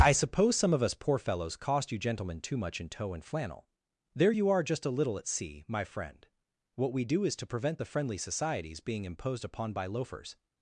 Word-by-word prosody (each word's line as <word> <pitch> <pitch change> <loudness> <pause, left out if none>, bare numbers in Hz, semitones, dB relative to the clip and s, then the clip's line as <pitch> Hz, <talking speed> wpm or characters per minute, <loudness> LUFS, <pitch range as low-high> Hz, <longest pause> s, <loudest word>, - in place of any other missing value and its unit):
"I 145 - +10
suppose 210 - +5
some 200 -6 +5
of 150 - +4
us 120 - +3
poor 140 -2 +2
fellows 85 -5 -2
cost 140 -1 0
you 110 - -3
gentlemen 95 -7 -3
too - - -3
much - - -3
in 85 - -9
tow 100 -1 -5
and 80 -2 -10
flannel." - - -5 0.5
"There 185 +7 +7
you 210 -3 +3
are 190 -3 +5
just 160 -1 -1
a 130 -3 0
little 150 +2 +1
at - - -9
sea, 75 +1 -3
my - - -1
friend. - - -9 0.5
What 130 0 0
we 130 -2 +1
do 165 - +2
is 150 - +1
to - - -7
prevent 145 +6 -2
the 125 - -6
Friendly 135 -9 -1
Societies 85 - -2
being 105 -2 -4
imposed 120 +8 -5
upon 110 -1 -5
by 95 -1 -3
loafers. 120 +5 -6
125 Hz, 225 wpm, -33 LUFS, 95-150 Hz, 0.5 s, I